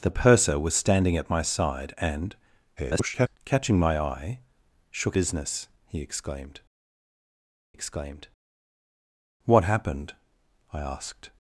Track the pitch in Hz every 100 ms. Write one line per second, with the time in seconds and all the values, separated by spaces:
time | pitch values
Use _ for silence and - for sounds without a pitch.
0 | 92 - 127 117 - 73 82 - - 95
1 | 92 85 - 82 80 - 80 65 71 -
2 | 85 73 92 - _ _ _ - 65 -
3 | - - 127 _ - 135 - 95 82 78
4 | 73 65 80 127 _ _ _ _ _ -
5 | 107 95 87 80 73 - - _ _ 78
6 | 71 - - 69 67 71 _ _ _ _
7 | _ _ _ _ _ _ _ - - 82
8 | 71 73 - _ _ _ _ _ _ _
9 | _ _ _ _ - 113 90 107 - 69
10 | 73 - _ _ _ _ _ 76 71 67
11 | - - - _